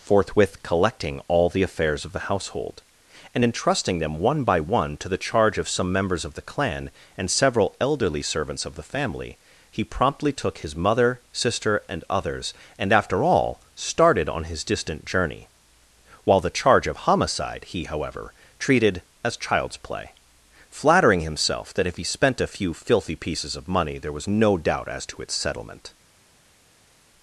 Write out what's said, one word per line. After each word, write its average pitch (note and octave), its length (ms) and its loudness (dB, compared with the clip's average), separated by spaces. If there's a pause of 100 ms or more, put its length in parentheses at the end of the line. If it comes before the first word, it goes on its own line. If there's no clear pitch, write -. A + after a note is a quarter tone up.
Forthwith - 600 4
collecting E2+ 640 0
all F2 220 4
the F#2+ 120 0
affairs D#2 440 -2
of D#2 60 -12
the F#2+ 140 -8
household, - 560 -6 (540)
and B2 100 4
entrusting A#2 560 0
them D#2 180 -4
one B2+ 280 0
by F2+ 160 2
one D#2 340 0
to F2+ 140 -10
the F#2 100 -2
charge A2 380 2
of E2 100 -4
some F#2 240 -2
members F#2 320 -2
of D#2 120 -10
the - 120 -14
clan D2 420 -4 (280)
and F#2+ 120 -4
several A#2+ 520 2
elderly A2+ 400 0
servants D2 420 -4
of C#2+ 120 -10
the D2+ 60 -12
family, D2 560 -6 (320)
he A2 140 -4
promptly C#3 480 0
took - 280 -4
his D2+ 140 -10
mother, A#2+ 460 2 (140)
sister - 560 -2
and E2 180 -8
others C#2+ 460 -4 (240)
and G#2 160 2
after G2+ 280 4
all F2 400 2 (140)
started C#3+ 540 2
on E2+ 160 -6
his E2 180 -10
distant F2 400 -4
journey, C#2+ 460 -2 (760)
while G2 160 6
the F2 100 0
charge F#2+ 380 4
of D2 80 -4
homicide C#2+ 680 -2
he, E2+ 180 -8
however, D2 500 -8 (240)
treated G#2+ 440 2 (200)
as A#2+ 140 -4
child's C#2 420 -2
play, - 340 -12 (580)
flattering C#3+ 500 4
himself D2+ 540 -4
that F2+ 140 0
if F2 100 -6
he F2 60 -8
spent - 360 0
a E2+ 80 0
few F2 240 -4
filthy F#2 440 0
pieces D2+ 380 -6
of C#2+ 140 -12
money, E2 300 -2
there D2 160 -8
was D2 160 -8
no G#2 280 4
doubt D2 320 -2
as C2 160 -8
to - 160 -14
its - 140 -8
settlement. A#1 580 -8 (1300)